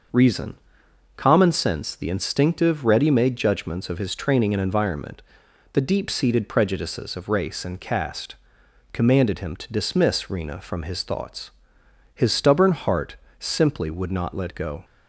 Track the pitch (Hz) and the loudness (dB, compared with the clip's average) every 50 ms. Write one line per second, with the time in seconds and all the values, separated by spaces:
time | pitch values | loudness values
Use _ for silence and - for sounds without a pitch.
0 | _ _ - 123 127 127 101 - 73 - - _ _ _ _ _ _ _ _ _ | _ _ 2 4 4 4 4 0 -8 -10 -12 _ _ _ _ _ _ _ _ _
1 | _ _ _ - - 135 151 185 190 175 156 - - 113 82 76 - - - _ | _ _ _ 0 4 6 6 6 6 4 2 2 -2 -2 -2 -2 -6 -10 -10 _
2 | - 80 92 95 - - - - 139 160 170 - 170 170 160 151 135 113 107 117 | -6 -4 -4 -4 -6 -4 0 2 2 2 2 2 0 0 0 0 2 4 4 6
3 | 143 156 143 117 120 131 123 117 - 107 101 - - - 80 92 - - 87 92 | 6 4 4 4 4 2 0 0 0 0 0 0 -4 -6 -6 -6 -6 -6 -6 -6
4 | 98 90 - - - - 139 127 113 101 104 98 95 95 92 107 104 98 80 73 | -6 -6 -6 -4 -2 2 2 2 2 2 0 0 0 0 0 0 0 0 -2 -4
5 | - - - - - _ _ _ _ _ _ _ _ _ - 139 131 131 196 202 | -8 -10 -14 -16 -20 _ _ _ _ _ _ _ _ _ -2 -2 0 2 0 -2
6 | - - - - - 123 113 117 104 - - 120 107 92 95 80 82 - - - | 0 -4 -4 0 0 2 2 0 -2 0 0 0 0 2 -2 -6 -6 -8 -8 -10
7 | - - - 90 90 - 107 98 82 76 - - - 90 90 90 - - 120 101 | -12 -10 -12 -10 -4 -2 -2 -2 -2 -4 -8 -10 -10 -10 -10 -10 -6 -4 -2 -2
8 | 80 71 - - - - - _ _ _ _ _ _ _ _ _ _ _ - - | -2 -4 -8 -12 -14 -16 -18 _ _ _ _ _ _ _ _ _ _ _ -2 2
9 | 117 120 131 139 131 104 92 - 98 82 76 - - - 107 107 - - - 180 | 4 4 6 6 4 2 0 -4 -6 -8 -8 -10 -12 -6 -4 -4 -4 -2 2 2
10 | 175 123 - - - - 101 90 80 73 73 - - - 92 85 78 82 90 - | 2 2 2 -2 -6 -6 -6 -6 -6 -6 -8 -10 -10 -8 -8 -6 -6 -6 -8 -8
11 | - - - - 62 - - - - - _ _ _ _ _ _ _ _ _ _ | -6 -6 -6 -6 -6 -10 -14 -16 -18 -18 _ _ _ _ _ _ _ _ _ _
12 | _ _ _ - 131 110 - - - 147 143 160 190 190 170 - - - 95 82 | _ _ _ -2 0 0 0 2 4 4 6 6 4 4 4 0 0 0 0 0
13 | 67 - - - _ - _ _ - - - - 160 147 143 - 85 80 78 90 | -2 -6 -12 -20 _ -20 _ _ -10 -8 0 2 2 2 2 -2 -6 -4 -4 -4
14 | 92 85 95 92 87 - - 95 92 85 - - 87 78 73 73 - _ _ _ | -4 -4 -2 -2 -2 -4 -4 -6 -6 -6 -6 -8 -6 -6 -6 -10 -12 _ _ _
15 | _ | _